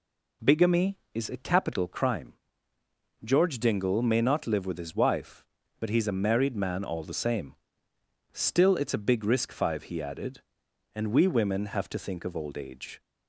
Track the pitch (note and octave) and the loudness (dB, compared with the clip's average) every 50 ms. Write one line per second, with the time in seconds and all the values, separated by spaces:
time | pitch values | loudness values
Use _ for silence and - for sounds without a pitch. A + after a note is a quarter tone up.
0 | _ _ _ _ _ _ _ _ A2 B2+ D3+ D#3 F3+ F3+ F3 F3 F3+ G3 F#3+ _ | _ _ _ _ _ _ _ _ 2 2 6 6 6 4 4 2 2 0 -4 _
1 | _ _ _ A#2 A2 - A#2+ - _ - E3+ F#3 - - - - F2+ F2 - - | _ _ _ -6 -4 -4 -8 -8 _ 0 0 2 2 0 -2 -2 -4 -4 -2 -2
2 | - B2+ A#2 E2 - - - _ _ _ _ _ _ _ _ _ _ _ _ _ | 0 0 0 -2 -6 -12 -20 _ _ _ _ _ _ _ _ _ _ _ _ _
3 | _ _ _ _ - A2 C3 C#3+ F3 F3 C#3+ A2+ A#2+ A#2 G#2+ G2 F#2 F#2+ F#2+ A2+ | _ _ _ _ -2 2 4 4 4 2 0 0 0 2 2 2 0 0 0 2
4 | B2 A#2 A2 A2+ A#2 B2 C#3 D3+ - A#2 G#2+ G2+ F#2 F#2+ F2 F2 E2+ D#2+ E2+ G#2 | 2 2 2 4 4 2 0 0 0 0 -2 0 0 -2 -6 -6 -6 -6 0 2
5 | A#2+ C3+ G2+ D#2 - - - - _ _ _ _ _ _ _ _ A2+ G#2 G#2+ A#2 | 2 2 2 -2 -4 -10 -20 -20 _ _ _ _ _ _ _ _ -6 0 0 0
6 | G#2 G#2 F#2+ F#2+ G2 G#2+ A2+ A#2+ C3+ C#3 B2+ G#2 G2 F#2 F2+ F#2+ G2 B1 E2 E2 | 0 0 -2 0 2 2 2 2 2 0 0 -2 -2 -2 -2 -4 -4 -4 -4 -6
7 | D#2+ F2 E2 - - A#2+ A#2+ G2+ D2+ C2+ - _ _ _ _ _ _ _ _ _ | -6 -8 -8 -4 -2 -2 -2 -2 -4 -8 -14 _ _ _ _ _ _ _ _ _
8 | _ _ _ _ _ _ _ - - - _ F3 F#3 G3 F#3+ - C#3+ - - A#2 | _ _ _ _ _ _ _ -6 -6 0 _ 4 4 4 4 2 0 -2 -4 -2
9 | G2+ A2+ B2+ A2+ G#2 G#2 B2 B2+ - - - - F#2+ E2+ D#2+ D2+ - - F2+ E2 | 2 0 0 2 2 0 0 0 0 -8 -4 -2 0 0 0 -4 -6 -6 -6 -4
10 | D2 C#2+ C#2+ D2 F#2 B2+ C3+ - _ _ _ _ _ _ _ _ _ _ _ G#2+ | -4 -6 -6 -6 -8 -8 -8 -10 _ _ _ _ _ _ _ _ _ _ _ -6
11 | A2 G#2+ G#2+ C#3 F3+ F#3+ D3 A#2+ G#2+ G2+ F#2+ G2 G#2 G#2 - G#2 F#2+ - - G#2 | -4 2 4 4 4 4 4 2 2 2 0 -2 -4 -2 -2 -4 -4 -4 -6 -8
12 | - - F#2 F2 - F#2 F2 E2 D2+ D2 C#2+ D2 C#2 C2 C2 C2 - - - - | -6 -6 -8 -6 -6 -6 -6 -4 -6 -6 -6 -8 -8 -10 -12 -14 -14 -16 -16 -18
13 | _ _ _ _ _ | _ _ _ _ _